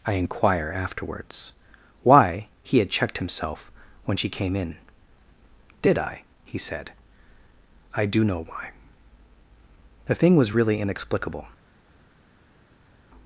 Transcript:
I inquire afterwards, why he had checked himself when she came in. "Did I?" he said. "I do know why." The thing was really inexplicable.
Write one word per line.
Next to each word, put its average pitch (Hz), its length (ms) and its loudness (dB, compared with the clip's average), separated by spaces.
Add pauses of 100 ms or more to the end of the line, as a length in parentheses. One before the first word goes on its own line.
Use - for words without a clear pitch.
I 110 80 -2
inquire 90 600 0
afterwards, - 760 -8 (500)
why 107 440 6 (160)
he - 160 2
had 98 100 0
checked - 300 -2
himself - 520 -6 (340)
when 101 120 -2
she 101 140 -4
came 95 260 -2
in. 82 220 -4 (1040)
"Did 180 180 4
I?" - 240 -8 (220)
he - 120 -10
said. - 340 -8 (1000)
"I 110 120 0
do 110 180 2
know 90 240 0
why." - 240 -14 (1300)
The 127 100 0
thing 175 220 6
was 117 160 4
really 110 320 2
inexplicable. 95 680 -6 (1800)